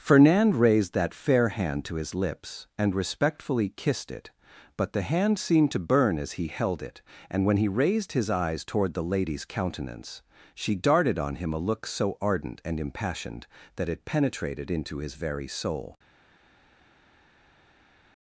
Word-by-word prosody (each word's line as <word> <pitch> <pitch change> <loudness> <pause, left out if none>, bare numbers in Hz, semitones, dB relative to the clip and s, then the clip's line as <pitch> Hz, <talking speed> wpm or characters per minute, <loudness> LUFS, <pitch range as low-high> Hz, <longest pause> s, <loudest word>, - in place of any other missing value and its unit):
Fernand 165 +9 +8
raised 110 -5 +4
that 85 -3 0
fair 125 -5 +3
hand 85 -9 -3
to - - -7
his 80 +1 -5
lips, 90 -5 -5
and 105 -3 +1
respectfully 120 - 0
kissed - - -3
it; - - -12 0.4
but - - -2
the - - -1
hand 200 +7 +2
seemed 160 -5 +4
to 90 -10 -4
burn 130 - +4
as 70 -2 -6
he - - -2
held - - -3
it, - - -12 0.3
and 95 +1 0
when 105 0 +4
he 105 +1 +3
raised 165 - +1
his 120 -7 0
eyes 80 -4 -1
toward 95 -5 -1
the 90 - -2
lady's 85 -4 -2
countenance, 70 -9 -7 0.3
she 105 - -2
darted 95 - +3
on 70 -1 -3
him 80 0 -4
a 80 - -3
look 110 +6 -2
so 100 -4 -2
ardent 95 -11 -2
and 80 -1 -3
impassioned 70 -4 -6 0.3
that - - -3
it - - -5
penetrated 75 - -2
into 80 -3 -4
his 70 -1 -7
very 75 -4 -6
soul. - - -5
95 Hz, 160 wpm, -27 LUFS, 80-125 Hz, 0.4 s, Fernand